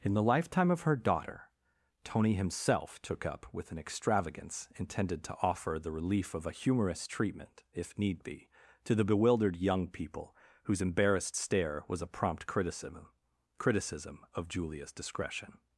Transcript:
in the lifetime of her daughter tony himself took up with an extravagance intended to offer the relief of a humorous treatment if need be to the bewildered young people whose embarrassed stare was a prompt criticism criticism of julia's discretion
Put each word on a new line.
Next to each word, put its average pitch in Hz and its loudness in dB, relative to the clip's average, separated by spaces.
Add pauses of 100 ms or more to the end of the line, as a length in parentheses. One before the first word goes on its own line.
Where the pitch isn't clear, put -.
in 101 2
the 104 4
lifetime 165 4
of 170 0
her 156 2
daughter - -2 (520)
tony 110 4
himself 92 0
took - -6
up - -6
with 85 -8
an 82 -8
extravagance 82 -2 (100)
intended 87 -2
to 95 -8
offer 85 0
the 80 -4
relief 90 0
of 82 -4
a 80 -2
humorous 113 2
treatment - -6
if - -6
need 98 0
be - -12 (340)
to 120 2
the 107 4
bewildered 107 4
young 92 2
people - -10 (280)
whose 95 0
embarrassed 95 2
stare 80 0
was 90 -2
a 85 -6
prompt - -2
criticism - -4 (500)
criticism 80 -2 (100)
of 85 -4
julia's 76 -6
discretion - -8 (180)